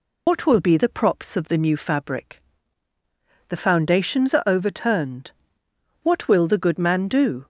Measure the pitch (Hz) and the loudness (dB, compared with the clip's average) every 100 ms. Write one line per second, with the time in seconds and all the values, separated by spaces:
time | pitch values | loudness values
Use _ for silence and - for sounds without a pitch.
0 | _ _ - 349 - 226 185 160 233 - | _ _ -2 0 2 2 4 2 2 0
1 | 208 - - 190 160 165 160 151 - 147 | 0 0 -6 -6 -2 -2 0 -2 -2 -6
2 | - 131 _ - _ _ _ _ _ _ | -4 -10 _ -20 _ _ _ _ _ _
3 | _ _ _ _ _ 165 202 170 156 180 | _ _ _ _ _ -4 0 2 2 0
4 | 185 269 262 - - 185 196 - 233 202 | 0 -2 0 0 0 -2 -2 -4 -2 -2
5 | 139 127 - _ _ _ _ _ _ _ | -4 -10 -16 _ _ _ _ _ _ _
6 | 330 349 - 190 165 202 180 160 175 185 | -2 -2 2 2 2 0 0 0 0 0
7 | 190 262 269 127 | 0 0 0 -2